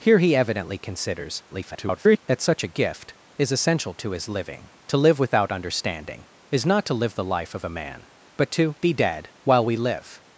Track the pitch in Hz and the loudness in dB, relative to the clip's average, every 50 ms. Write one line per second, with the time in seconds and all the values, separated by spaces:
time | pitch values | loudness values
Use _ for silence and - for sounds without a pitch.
0 | - 220 226 190 175 175 147 131 127 107 101 101 90 82 101 95 - 113 95 - | 6 6 6 6 6 6 4 4 4 2 0 -4 -4 -6 -8 -8 -8 -8 -8 -6
1 | - 107 90 73 71 78 - - - - 73 95 90 - - - - 101 92 - | -4 -6 -6 -6 -6 -10 -10 -12 -12 -10 -10 -10 -8 -8 -12 -8 -4 -4 -4 2
2 | - 214 220 - _ - 131 - - - 160 - - 92 - - 120 87 80 - | 6 4 4 4 _ -2 -2 0 2 -2 0 0 -2 -8 -2 -2 -2 -2 -2 -8
3 | - - - _ _ _ - - 147 117 135 123 - 165 165 156 - 101 87 - | -16 -20 -20 _ _ _ -4 -4 -2 0 0 0 0 0 0 0 -2 -8 -10 -8
4 | - 107 92 85 - - 104 98 87 - 69 - - - - - - - - 139 | -6 -6 -6 -6 -6 -6 -6 -6 -6 -8 -12 -16 -18 -20 -20 -20 -6 -2 0 4
5 | 143 160 160 135 135 - - 110 101 - 101 92 87 87 - - - 101 85 80 | 6 4 4 4 2 2 2 2 2 2 -2 -6 -6 -6 -6 -4 -4 -4 -6 -6
6 | 76 - - 60 - - - _ - _ 147 131 110 165 196 208 196 - 143 113 | -10 -12 -14 -14 -18 -20 -20 _ -8 _ -4 -2 0 2 0 0 0 -2 -2 0
7 | 117 113 - - 95 92 92 87 82 - - 95 - 87 85 82 76 71 67 62 | -2 -2 -2 -4 -4 -2 -2 -4 -4 -6 -10 -10 -8 -8 -8 -8 -10 -10 -14 -16
8 | - - - _ - - _ - 143 - - - 165 156 147 _ - 175 156 123 | -20 -20 -20 _ -20 -16 _ -2 -2 0 2 0 0 0 0 _ 0 0 2 2
9 | 120 92 82 76 78 - _ _ _ 135 127 123 113 117 117 110 117 123 110 - | 0 0 0 -4 -12 -16 _ _ _ 4 4 4 4 2 0 0 -2 -2 -4 -6
10 | - - - - - - _ | -8 -16 -20 -20 -20 -20 _